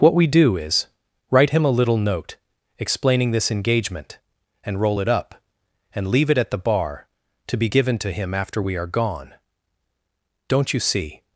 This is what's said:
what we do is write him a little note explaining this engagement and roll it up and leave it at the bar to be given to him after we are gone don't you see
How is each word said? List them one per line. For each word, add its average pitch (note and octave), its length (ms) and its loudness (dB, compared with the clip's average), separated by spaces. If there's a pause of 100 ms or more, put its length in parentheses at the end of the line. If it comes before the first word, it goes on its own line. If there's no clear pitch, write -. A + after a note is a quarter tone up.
what E3 140 6
we F3 100 6
do C#3+ 320 4
is D#2 300 -4 (420)
write C3+ 220 4
him D#3 120 2
a D3 60 2
little A#2 280 2
note G2+ 400 -4 (420)
explaining B2+ 500 0
this A2+ 220 -2
engagement G#2 680 -2 (460)
and G2 180 -4
roll G#2 180 0
it G2 120 -2
up A2+ 240 -2 (600)
and G2 140 -4
leave C3+ 220 2
it C#3 80 2
at A#2+ 140 -2
the G2+ 60 -4
bar F2+ 480 -4 (420)
to A#2+ 100 -4
be A2 100 0
given A#2+ 320 0
to F#2+ 140 -4
him F#2 200 -6
after G2 300 -4
we F#2+ 160 -4
are E2+ 80 -4
gone F2 480 -6 (1160)
don't C3+ 220 0
you B2+ 80 -2
see - 440 -4 (120)